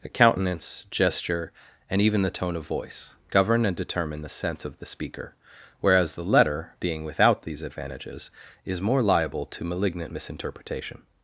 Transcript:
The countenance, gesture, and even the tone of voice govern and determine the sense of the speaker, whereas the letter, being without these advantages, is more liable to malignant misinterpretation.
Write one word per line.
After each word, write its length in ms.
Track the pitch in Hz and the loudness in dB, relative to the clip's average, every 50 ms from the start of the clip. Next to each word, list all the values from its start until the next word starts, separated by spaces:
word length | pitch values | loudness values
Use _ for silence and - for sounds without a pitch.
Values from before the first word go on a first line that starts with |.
The 80 | - - | -12 -10
countenance, 760 | - - 120 117 - - 95 92 90 85 - - - - - - | 4 6 6 6 6 4 0 0 0 -2 -6 -8 -8 -8 -10 -10
gesture, 600 | - - 95 90 - - - - 85 82 82 - _ - - - _ _ _ _ | 0 2 2 2 2 0 -2 -2 -2 -2 -4 -8 _ -20 -20 -20 _ _ _ _
and 120 | 92 98 | 2 4
even 200 | 104 107 104 101 | 4 4 4 2
the 100 | 95 92 | 0 0
tone 240 | - - 92 90 85 | -2 -2 -4 -2 -4
of 100 | 82 78 | -4 -4
voice 480 | - 80 71 - - - - - - - _ _ _ | -4 -4 -4 -4 -6 -10 -10 -10 -10 -14 _ _ _
govern 360 | - 98 95 104 117 117 117 | 2 2 4 4 4 2 2
and 100 | 101 90 | 0 0
determine 460 | - 90 - - 90 82 78 76 76 | -2 -4 -4 -2 -4 -2 -2 -4 -6
the 80 | 76 | -8
sense 380 | 78 - - - 87 82 - - | -8 -6 -4 -4 -4 -4 -4 -8
of 140 | 73 69 _ | -10 -8 _
the 60 | - | -10
speaker, 500 | - - _ 78 71 - - 65 - _ _ _ - - - - - _ _ | -10 -6 _ -8 -8 -8 -10 -12 -12 _ _ _ -20 -20 -20 -20 -20 _ _
whereas 340 | - 95 92 92 90 85 - | 2 4 6 6 4 2 -2
the 100 | 85 85 | -4 -2
letter, 480 | 90 120 135 113 78 73 78 80 - _ _ | 4 4 4 4 4 2 -4 -6 -10 _ _
being 240 | - 87 80 78 78 | -4 -2 -2 -2 -6
without 400 | 78 78 - 104 117 107 - - | -8 2 4 4 4 4 2 -2
these 180 | 82 78 76 | -8 -6 -6
advantages, 680 | 80 73 - - 69 67 69 64 - - 67 71 - - _ - - - - _ _ | -8 -8 -6 -6 -8 -8 -8 -10 -10 -12 -10 -10 -12 -14 _ -20 -20 -20 -20 _ _
is 140 | - 95 87 | -4 -2 0
more 220 | 92 107 131 139 | 2 2 2 4
liable 440 | 117 101 92 85 82 76 - 76 71 | 4 4 4 4 4 0 -2 -4 -4
to 180 | - - - 87 | -4 -6 -6 -4
malignant 500 | 87 87 90 101 98 80 85 82 - | -4 -2 0 -2 -2 -2 -4 -8 -6
misinterpretation. 880 | 80 80 - - 82 78 - 76 - - - - 78 65 - - - - _ _ _ _ | -6 -6 -6 -6 -6 -8 -8 -8 -10 -10 -8 -8 -8 -6 -6 -10 -14 -14 _ _ _ _